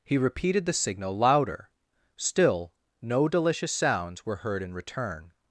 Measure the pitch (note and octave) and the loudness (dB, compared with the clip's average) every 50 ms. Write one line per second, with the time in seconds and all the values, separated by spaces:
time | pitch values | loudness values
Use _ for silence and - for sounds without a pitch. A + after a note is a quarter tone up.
0 | _ - C#3 C#3 B2+ B2+ - - - F3+ F#3 G#3 F3 F3 D#3+ - - - G2 F#2 | _ 0 0 2 2 0 0 0 -2 0 0 0 0 0 -2 -2 -2 -2 -4 -6
1 | G2 F#2+ G2 G2+ A#2 B2+ C#3 D3 C#3 - D#2 - - _ _ _ _ _ _ _ | -6 -6 -2 2 4 6 6 4 2 0 -4 -10 -14 _ _ _ _ _ _ _
2 | _ _ _ - - - - F#3+ F3+ C#3+ G2 E2+ E2+ E2 _ _ _ _ _ _ | _ _ _ -6 -6 -2 2 4 4 4 4 0 -6 -10 _ _ _ _ _ _
3 | - A2+ A#2+ C3 D3+ D#3+ E3 F3 D#3+ E3+ D#3+ - - D#3 - - E3 C#3+ A2+ F#2 | -6 -2 2 2 2 4 2 2 2 2 0 0 -4 -6 -2 0 0 0 0 0
4 | F2 F2 F2+ - _ A2 G#2 F#2+ - A2+ G2+ F#2+ F#2+ F2+ F2+ F2+ - - - C3+ | -4 -8 -12 -10 _ -6 -6 -4 -4 -4 -4 -4 -6 -6 -8 -10 -12 -10 -8 -8
5 | B2 G#2 E2+ D#2 D#2+ E2+ _ _ _ _ | -6 -6 -8 -10 -14 -20 _ _ _ _